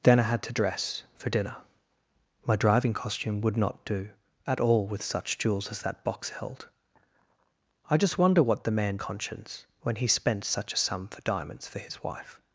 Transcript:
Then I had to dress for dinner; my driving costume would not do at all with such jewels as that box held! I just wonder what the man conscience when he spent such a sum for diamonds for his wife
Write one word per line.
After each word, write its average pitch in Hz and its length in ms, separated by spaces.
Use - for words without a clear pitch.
Then 123 160
I 120 40
had 113 200
to - 100
dress - 500
for - 140
dinner; 107 280
my 110 100
driving 110 380
costume 104 480
would 110 160
not - 260
do 101 260
at 139 120
all 113 260
with 101 160
such - 360
jewels 101 320
as - 120
that - 220
box - 260
held! - 380
I 151 80
just 190 200
wonder 180 240
what 113 220
the 113 80
man 104 260
conscience - 680
when 113 140
he 120 120
spent 107 360
such - 300
a - 40
sum 95 300
for - 140
diamonds - 460
for - 120
his - 220
wife - 380